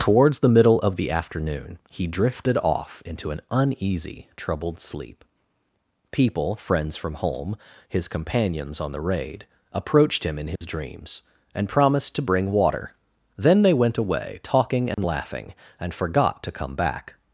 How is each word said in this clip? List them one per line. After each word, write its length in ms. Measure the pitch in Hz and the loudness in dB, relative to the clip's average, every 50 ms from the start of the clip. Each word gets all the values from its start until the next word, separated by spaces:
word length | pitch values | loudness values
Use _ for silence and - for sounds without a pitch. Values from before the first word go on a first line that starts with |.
Towards 380 | - 117 104 117 135 151 143 - | 4 6 6 6 6 6 4 4
the 100 | - 123 | 4 6
middle 300 | 113 113 113 113 113 113 | 8 8 8 8 6 6
of 160 | - 104 92 | 2 0 0
the 160 | 90 95 - | 0 -2 0
afternoon 640 | 78 82 80 - - 82 80 78 73 67 - 85 87 - _ _ | -2 -2 -4 -4 -6 -4 -4 -4 -4 -6 -8 -12 -16 -18 _ _
he 160 | - - 90 | -6 -6 -6
drifted 500 | 85 82 90 104 127 - - - 127 123 | -4 0 0 0 0 0 -2 -4 -2 0
off 460 | - - 82 76 - - - - - - | 2 2 0 0 0 -4 -10 -18 -16 -12
into 240 | - 82 - - - | -12 -12 -8 -6 -8
an 100 | 76 80 _ _ | -8 -8 _ _
uneasy, 800 | - 127 139 139 127 _ 95 98 92 85 80 82 - - - _ _ | 0 2 2 2 0 _ -2 -2 -2 -4 -6 -8 -12 -14 -18 _ _
troubled 440 | - - - 82 76 85 85 82 - | -10 -4 -4 -4 -2 -4 -6 -6 -8
sleep. 440 | - - - 73 65 55 - _ _ _ _ _ _ _ _ _ _ _ _ _ _ _ _ _ _ _ | -12 -12 -10 -12 -12 -14 -16 _ _ _ _ _ _ _ _ _ _ _ _ _ _ _ _ _ _ _
People 460 | - - 131 113 - 82 76 82 110 | 0 2 2 2 2 -2 -2 -2 -4
friends 420 | - - - 95 80 76 78 - | -6 0 0 0 2 2 -4 -6
from 240 | - - 82 76 - | -6 -8 -8 -6 -4
home, 340 | - 85 65 64 71 92 107 - - - - - _ | -4 -4 -4 -4 -6 -8 -8 -8 -12 -20 -20 -20 _
his 200 | _ - 95 87 | _ -4 -4 -4
companions 760 | - - 82 80 - - 120 110 95 82 78 69 71 76 - | -2 -6 -6 -6 -2 -2 0 0 0 -2 -4 -6 -8 -8 -6
on 120 | 78 73 69 | -6 -6 -6
the 80 | 73 | -4
raid 440 | 76 90 95 78 65 71 80 - - _ _ _ _ _ | -2 -2 -2 -2 -4 -8 -10 -16 -18 _ _ _ _ _
approached 540 | - 98 - - - 147 147 - - - - | -8 -6 -4 2 4 4 4 4 2 -4 -4
him 140 | 82 76 76 | -4 -4 -4
in 80 | 76 | -6
his 180 | 78 82 - - | -6 -6 -8 -8
dreams, 560 | 82 - 78 73 62 - - 78 - - - _ _ _ _ _ _ _ | -8 -6 -8 -8 -8 -12 -14 -12 -12 -12 -12 _ _ _ _ _ _ _
and 160 | 104 104 98 | -4 -4 0
promised 460 | - 143 143 135 139 143 - - - | 4 4 4 4 4 2 -2 -2 -4
to 80 | - 143 | -4 0
bring 280 | - 92 92 95 98 | 2 2 2 2 2
water; 420 | 101 104 95 78 - - - - _ _ _ _ _ _ _ _ _ | 2 4 4 2 2 -2 -10 -12 _ _ _ _ _ _ _ _ _
then 240 | - 98 151 185 208 | 2 4 4 6 6
they 140 | 208 190 165 | 6 4 4
went 240 | 123 120 117 113 - | 4 2 2 2 -2
away, 400 | 110 95 82 62 - - 98 - | -2 -2 -2 -4 -4 -8 -12 -14
talking 480 | - - - 131 123 - 127 127 123 120 | -4 2 2 2 2 2 -2 -2 -2 -2
and 160 | - 104 98 | -2 -2 -2
laughing, 500 | 85 - 71 - - - 62 53 - - _ - - _ _ | -2 -2 -4 -6 -8 -10 -12 -12 -14 -20 _ -20 -20 _ _
and 120 | 87 87 - | -8 -8 -4
forgot 480 | - 90 85 87 143 131 - - - - | -4 -6 0 2 2 2 2 0 -4 -10
to 140 | - - | -10 -8
come 180 | - 73 64 67 | -8 -8 -8 -4
back. 400 | 71 90 76 - 64 - - - _ _ _ | -2 -2 -2 -2 -6 -14 -18 -20 _ _ _